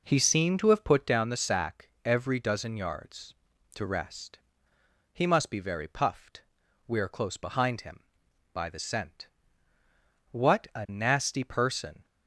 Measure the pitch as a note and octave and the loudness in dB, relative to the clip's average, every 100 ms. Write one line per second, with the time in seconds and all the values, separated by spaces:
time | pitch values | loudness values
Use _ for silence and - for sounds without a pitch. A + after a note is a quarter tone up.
0 | - C#3 - D#3+ E3+ F#3 G#3+ G#3+ - C#3+ | 2 2 4 4 2 2 4 4 6 4
1 | - A#2 A2+ A#2+ - F#2+ D#2 - - _ | 4 0 0 -4 0 0 0 -8 -20 _
2 | A#2 A#2+ B2+ B2+ A2+ G#2 A#2 A2 F2+ D2+ | 0 0 0 -2 0 -2 -4 -4 -4 -6
3 | - - - _ _ _ _ - G2 F#2 | -10 -18 -18 _ _ _ _ -8 -4 -4
4 | E2+ - - - _ _ _ _ _ _ | -4 -12 -16 -20 _ _ _ _ _ _
5 | _ - F3 E3 - G#2 F#2 E2+ D#2 - | _ -4 2 2 2 -6 -4 -6 -8 -2
6 | C3+ - - - _ _ _ _ - A2+ | -2 -2 -20 -20 _ _ _ _ -4 -2
7 | F#2+ - G#2 - F2+ - B2+ A#2 - - | -2 -4 -6 -4 -4 0 0 -2 -10 -18
8 | _ _ _ _ _ F2+ E2+ E2 - G2 | _ _ _ _ _ -8 -6 -8 -4 -4
9 | D#2 _ - _ _ _ _ _ _ _ | -6 _ -20 _ _ _ _ _ _ _
10 | _ _ _ A#2+ C3+ G#3 - A2 G#2 G2+ | _ _ _ 2 4 4 0 -12 -10 -2
11 | A2+ C#3 - C3+ C3 - B2+ - D2+ D#2 | 0 2 0 -4 -4 0 0 -2 -10 -14
12 | _ _ | _ _